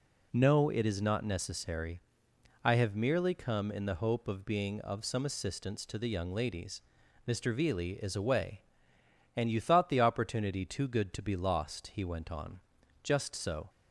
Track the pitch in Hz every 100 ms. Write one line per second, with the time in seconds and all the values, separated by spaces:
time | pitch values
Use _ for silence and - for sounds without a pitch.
0 | _ _ _ 120 135 147 147 113 107 98
1 | 104 107 107 95 - 90 - 82 82 85
2 | _ _ _ _ _ _ 120 120 117 101
3 | 120 170 180 180 - 107 104 101 101 87
4 | 113 120 - 95 95 104 101 104 - 101
5 | - 127 143 - 101 - 95 107 - 107
6 | 117 95 87 98 123 85 90 - _ _
7 | _ _ - 117 127 117 165 95 87 95
8 | 98 101 107 120 90 101 _ _ _ _
9 | _ _ _ - 117 110 - 170 180 131
10 | 117 - - 117 104 95 92 - 139 117
11 | 98 - 101 92 92 85 76 - - -
12 | 90 82 80 78 82 95 _ _ _ _
13 | - 143 - - - 78 - _ _